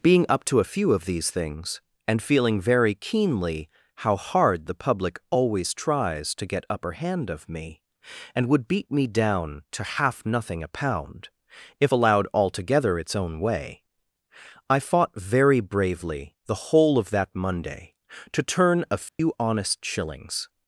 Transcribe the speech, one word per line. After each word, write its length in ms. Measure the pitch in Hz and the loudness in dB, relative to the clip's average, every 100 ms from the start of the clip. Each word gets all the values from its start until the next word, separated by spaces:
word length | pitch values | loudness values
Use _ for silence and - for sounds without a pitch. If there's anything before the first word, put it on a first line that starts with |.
Being 240 | 165 180 165 | 8 6 6
up 180 | 131 | 0
to 140 | - 131 | 4 2
a 100 | 95 | 2
few 240 | 196 202 | 0 2
of 120 | 98 | 2
these 240 | - 85 - | 0 -4 -4
things, 500 | 92 80 76 80 - _ _ - | -4 -4 -6 -10 -12 _ _ -2
and 160 | 110 | -2
feeling 360 | - 143 120 107 | 2 2 4 2
very 360 | 95 123 113 | 2 4 4
keenly 720 | 101 - 220 202 113 87 78 76 _ _ - | 0 -4 0 2 0 -2 -4 -8 _ _ -4
how 180 | 113 | 0
hard 500 | 98 - 185 147 87 | 0 0 2 4 2
the 80 | 78 | -4
public 460 | 90 - 104 90 - _ | -4 -2 0 -2 -4 _
always 460 | 127 127 101 85 | 0 2 0 -4
tries 580 | - - 143 101 78 76 | -4 -2 0 -2 -4 -6
to 120 | - 95 | -8 -6
get 180 | 95 - | -6 -4
upper 220 | 104 87 | -6 -6
hand 360 | 82 170 185 107 | -6 -6 -4 -4
of 180 | 78 - | -8 -8
me, 340 | 82 80 78 _ _ - - - | -10 -10 -16 _ _ -20 -20 -8
and 140 | 123 123 | -4 2
would 200 | 143 113 | 2 2
beat 220 | 196 - | -4 0
me 160 | 143 | -2
down 560 | 127 107 110 95 80 73 _ | 0 0 2 0 -4 -10 _
to 100 | - | -10
half 420 | - - 139 - | -8 -2 -2 -2
nothing 380 | 110 117 - 85 | -4 -4 -4 -8
a 40 | 78 | -8
pound 600 | - 143 95 71 - - _ _ - - _ | -6 -4 -4 -6 -16 -20 _ _ -20 -20 _
(if 140 | 143 | 2
allowed 380 | 123 113 104 95 | 6 6 6 4
altogether 640 | 104 98 - 90 143 117 87 | 2 0 -2 0 0 2 -2
its 200 | 80 104 | -4 -4
own 240 | 87 80 | -4 -4
way), 420 | 104 92 - - _ _ _ _ _ - - - _ | -2 -4 -6 -16 _ _ _ _ _ -20 -20 -20 _
I 80 | 139 | 0
fought 380 | - 175 170 - | 2 0 0 -2
very 420 | 92 123 139 131 | -2 4 4 4
bravely 760 | 98 101 92 87 85 73 71 _ - | 0 0 0 -2 -6 -8 -10 _ -6
the 240 | 110 - | -6 2
whole 260 | 160 156 135 | 4 6 2
of 140 | 101 | 2
that 240 | 104 95 | -2 -2
Monday 600 | 92 95 90 80 71 - _ _ - - | -2 -4 -4 -6 -12 -18 _ _ -20 -6
to 120 | - | -6
turn 420 | 135 - 180 175 - | -4 2 2 2 -2
a 100 | 101 | -6
few 340 | - - 160 - | -6 -4 -4 0
honest 480 | 113 110 95 - | -2 -2 -4 -6
shillings. 640 | - - 80 71 85 - - _ | -6 -6 -6 -10 -10 -10 -10 _